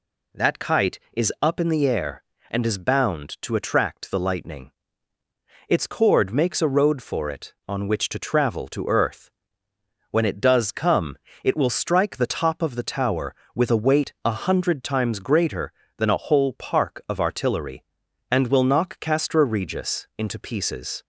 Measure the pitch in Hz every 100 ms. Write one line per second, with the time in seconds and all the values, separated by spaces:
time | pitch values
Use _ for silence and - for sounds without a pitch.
0 | _ _ _ - 123 - - 156 98 -
1 | _ - 110 - 156 170 170 156 139 110
2 | 76 - _ _ _ 120 117 98 90 139
3 | 117 80 73 - - 110 - 147 101 -
4 | - 98 92 92 - 73 64 _ _ _
5 | _ _ _ _ _ _ _ - - -
6 | 220 147 95 117 175 - 156 139 147 143
7 | - 85 73 71 - _ - 101 101 107
8 | - 104 - 151 135 87 67 101 - 110
9 | 78 - _ _ _ _ _ _ _ _
10 | _ 110 110 101 127 127 107 - 175 135
11 | 78 65 _ - - - 127 - - 180
12 | 175 - 123 - 165 165 160 120 117 -
13 | 123 85 71 _ _ - 120 113 117 143
14 | 139 _ 117 110 - 185 180 147 - 135
15 | 120 104 95 156 165 95 71 _ _ _
16 | 107 98 - 147 139 - - 160 101 -
17 | - 92 85 - 135 95 71 65 _ _
18 | _ _ _ 131 123 131 131 143 180 -
19 | 160 156 - 160 135 110 85 78 65 -
20 | - - 107 107 - 110 - 65 62 -